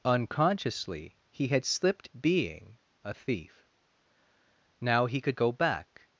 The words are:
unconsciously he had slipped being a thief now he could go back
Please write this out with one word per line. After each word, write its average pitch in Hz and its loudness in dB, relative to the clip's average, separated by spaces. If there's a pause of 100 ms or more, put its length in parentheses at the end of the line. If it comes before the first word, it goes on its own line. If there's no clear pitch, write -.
unconsciously 123 -2 (140)
he - -4
had 131 2
slipped - -2
being 110 -2 (260)
a 104 -8
thief - -6 (1120)
now 120 4
he 123 -2
could 127 -2
go 120 4
back 123 -4 (120)